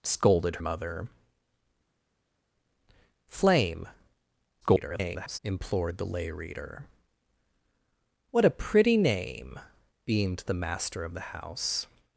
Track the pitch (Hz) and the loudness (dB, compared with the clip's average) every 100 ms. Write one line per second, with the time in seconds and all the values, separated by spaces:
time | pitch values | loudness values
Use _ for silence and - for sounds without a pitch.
0 | - - 104 90 87 82 82 82 85 85 | -4 2 6 6 2 -4 -6 -6 -6 -8
1 | - _ _ _ _ _ _ _ _ _ | -10 _ _ _ _ _ _ _ _ _
2 | _ _ _ _ _ _ _ _ _ _ | _ _ _ _ _ _ _ _ _ _
3 | _ _ _ - 196 175 92 82 87 - | _ _ _ 2 4 6 2 -4 -12 -18
4 | _ _ _ _ _ _ - 95 71 - | _ _ _ _ _ _ 4 4 4 -4
5 | 90 - - - 104 95 - 98 85 90 | -4 -6 -10 -8 -6 -6 -2 -2 -2 -4
6 | 92 90 82 80 82 - 73 - - _ | -4 -4 -6 -8 -10 -10 -10 -12 -16 _
7 | _ _ _ _ _ _ _ _ _ _ | _ _ _ _ _ _ _ _ _ _
8 | _ _ _ 240 202 - - 208 214 226 | _ _ _ 4 4 2 4 6 6 6
9 | 165 95 - 62 65 - - _ _ _ | 4 2 -4 -10 -12 -14 -18 _ _ _
10 | - 107 98 90 - 90 85 87 - 92 | 0 2 2 -2 -4 -4 -4 -4 -6 -6
11 | 82 87 - - 85 - - - - _ | -8 -8 -10 -12 -10 -6 -4 -6 -8 _
12 | _ | _